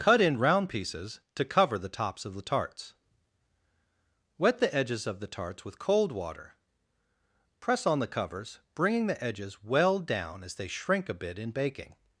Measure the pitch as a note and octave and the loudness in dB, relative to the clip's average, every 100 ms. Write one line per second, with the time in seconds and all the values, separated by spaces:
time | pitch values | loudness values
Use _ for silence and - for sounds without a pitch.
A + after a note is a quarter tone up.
0 | - A#3 F3 B2 C3 F#3+ F#3+ A2+ F2+ D#2+ | 6 6 6 4 4 4 2 -4 -6 -8
1 | G2+ - _ - C#3 - F3+ G#2 F#2+ - | -10 -14 _ -4 2 4 4 2 -6 -4
2 | G#2 - G#2 F#2+ - C3+ D#2+ - - _ | -4 -4 -10 -10 -2 -2 -2 -10 -20 _
3 | _ _ _ _ _ _ _ _ _ _ | _ _ _ _ _ _ _ _ _ _
4 | _ _ _ - F#3+ B3 - C#3 B2 A#2 | _ _ _ 2 2 4 0 2 0 -2
5 | - F#2+ G2+ - F2+ G2 G#2 - - G#3 | -4 -6 -10 -8 -8 -8 -14 -6 2 2
6 | G#3 G#2 E2+ D#2 - _ _ _ _ _ | 2 -2 -6 -8 -16 _ _ _ _ _
7 | _ _ _ _ _ _ - B3 F#3 D3 | _ _ _ _ _ _ 0 2 2 2
8 | A2+ A#2 F#2 F2+ A2 - _ - F#3 A#3 | 0 -2 -4 -6 -12 -16 _ -2 0 2
9 | G#3+ - B2 G2+ G2 - G#2 C3+ F3+ G3 | 0 -2 -4 -6 -10 -12 0 4 4 2
10 | E3 A2 E2 F#2 F2+ - F#2+ - - F#3+ | 0 -2 -4 -10 -12 -10 -8 -8 0 0
11 | F#3 F2+ F2 F2+ A2+ A#2+ C#3 - - - | 0 -6 -6 -6 -6 -2 -4 -4 -16 -20
12 | _ _ | _ _